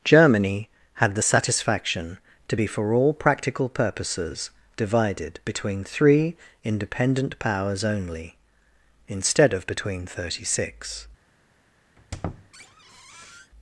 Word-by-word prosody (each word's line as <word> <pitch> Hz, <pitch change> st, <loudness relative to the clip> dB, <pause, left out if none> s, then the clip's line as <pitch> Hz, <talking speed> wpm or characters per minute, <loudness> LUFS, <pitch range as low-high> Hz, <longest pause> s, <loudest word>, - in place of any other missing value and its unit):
Germany 110 Hz, -10 st, +6 dB, 0.3 s
had 115 Hz, -6 st, +2 dB
the 110 Hz, -, +1 dB
satisfaction 85 Hz, -2 st, +1 dB, 0.3 s
to -, -, -1 dB
be, 110 Hz, -2 st, +1 dB
for 105 Hz, +1 st, -2 dB
all 135 Hz, +6 st, +5 dB
practical 140 Hz, -3 st, 0 dB
purposes -, -, -4 dB, 0.3 s
divided 110 Hz, -3 st, -1 dB
between 100 Hz, -2 st, -5 dB
three 150 Hz, -, +4 dB, 0.3 s
independent 125 Hz, +5 st, -2 dB
powers 100 Hz, -2 st, -2 dB
only, 90 Hz, -6 st, -5 dB, 0.7 s
instead 95 Hz, -2 st, +4 dB
of -, -, -4 dB
between 95 Hz, -4 st, -5 dB
thirty 90 Hz, -, -7 dB
six. -, -, -4 dB
110 Hz, 95 wpm, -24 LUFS, 95-130 Hz, 0.7 s, Germany